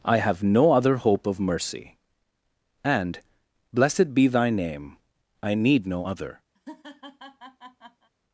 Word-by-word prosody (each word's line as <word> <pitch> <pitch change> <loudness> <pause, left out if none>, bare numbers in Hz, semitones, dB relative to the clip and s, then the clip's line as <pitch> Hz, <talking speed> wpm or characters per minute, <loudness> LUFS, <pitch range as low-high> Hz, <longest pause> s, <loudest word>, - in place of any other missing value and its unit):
I 115 - +3
have 100 -5 -1
no 105 +11 +5
other 130 0 +3
hope 110 -4 0
of 100 0 -3
mercy, 90 -4 -5 0.8
and, 90 -2 -2 0.5
blessed 140 - +2
be 135 - +6
Thy 120 -2 +2
name, 80 -9 -6 0.5
I 105 -1 -2
need 115 +2 +2
no 90 -1 -6
other. 95 +1 -9
110 Hz, 115 wpm, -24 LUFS, 95-125 Hz, 0.8 s, be